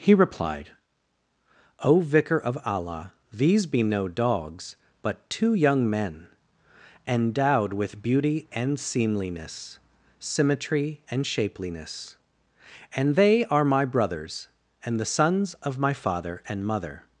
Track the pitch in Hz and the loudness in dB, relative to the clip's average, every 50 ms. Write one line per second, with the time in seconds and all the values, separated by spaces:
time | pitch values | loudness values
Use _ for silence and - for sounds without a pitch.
0 | - 202 208 190 185 - - - 90 78 76 73 71 - - _ _ _ _ _ | 8 6 8 8 6 2 2 -6 -4 -4 -4 -6 -10 -16 -20 _ _ _ _ _
1 | _ _ _ _ _ _ _ _ _ _ _ _ _ _ _ _ - 147 156 185 | _ _ _ _ _ _ _ _ _ _ _ _ _ _ _ _ 2 4 4 4
2 | 175 143 147 156 147 - 165 151 - 120 123 131 - 113 101 92 87 85 85 80 | 4 4 2 2 4 2 -2 -2 0 -4 -6 -4 -4 -4 -4 -4 -4 -6 -8 -10
3 | 90 95 _ _ _ _ - 101 131 165 196 220 196 151 139 123 113 107 104 101 | -10 -12 _ _ _ _ -4 0 2 4 4 2 2 0 0 0 2 2 2 0
4 | 95 90 85 104 117 123 113 90 78 78 80 80 - - - _ _ _ _ _ | -2 -2 -2 0 0 0 0 0 -4 -8 -14 -14 -16 -18 -20 _ _ _ _ _
5 | - 110 101 - _ _ - - 220 233 226 196 147 139 143 139 123 110 107 107 | -4 -4 -4 -4 _ _ -4 -2 0 0 2 4 4 4 4 4 2 2 0 0
6 | 107 90 78 78 82 - _ _ _ _ _ _ _ _ _ - - - - - | -2 -4 -6 -10 -18 -20 _ _ _ _ _ _ _ _ _ -20 -20 -20 -20 -14
7 | _ - 127 120 117 113 110 139 135 143 143 120 104 98 101 101 104 98 - 107 | _ -2 -2 0 0 0 0 0 2 2 2 2 2 0 -2 -4 -4 -4 -6 -6
8 | 101 117 127 139 135 151 151 156 - _ - 117 120 135 147 135 - - - 123 | -2 0 0 2 2 0 -2 -4 -8 _ -6 -4 -2 -2 -4 -4 -6 -4 0 0
9 | 113 110 107 101 95 92 87 82 82 - - - - - - - _ _ _ _ | 0 2 0 -2 -2 -4 -6 -10 -12 -14 -14 -16 -16 -18 -20 -20 _ _ _ _
10 | _ _ _ _ - - - - 147 143 143 139 - - 156 147 143 151 151 - | _ _ _ _ -12 -6 0 0 2 2 2 -2 -2 -2 -2 -2 -2 -4 -6 -12
11 | _ - 123 131 139 - - - 110 98 - - 92 90 85 82 78 - - - | _ -6 -4 -4 -4 -2 -2 -2 -2 -2 -4 -6 -8 -8 -8 -10 -12 -14 -16 -16
12 | - - - _ _ _ _ _ _ _ _ _ - - - - - _ - 135 | -16 -18 -20 _ _ _ _ _ _ _ _ _ -20 -20 -20 -20 -20 _ -4 0
13 | 135 143 147 180 202 208 214 233 233 - 151 147 147 143 135 135 139 131 123 127 | 0 2 4 6 6 6 6 4 2 2 2 2 4 4 4 2 2 2 2 2
14 | 107 90 87 78 78 80 - - - _ _ _ _ _ _ _ - 120 117 110 | 2 2 -2 -6 -8 -10 -12 -14 -14 _ _ _ _ _ _ _ -6 -4 -2 -2
15 | 110 - - - 151 165 185 196 202 190 - _ - 143 131 131 139 139 123 - | -2 -2 2 2 2 2 4 0 -2 -4 -6 _ -6 -6 -4 -2 -2 -2 -2 -2
16 | - 101 90 87 82 87 87 - _ - 107 98 98 107 110 104 85 78 71 - | -2 -2 -2 -2 -4 -6 -10 -10 _ -8 -6 -4 -2 -2 -2 -2 -4 -8 -12 -14
17 | - _ _ _ | -20 _ _ _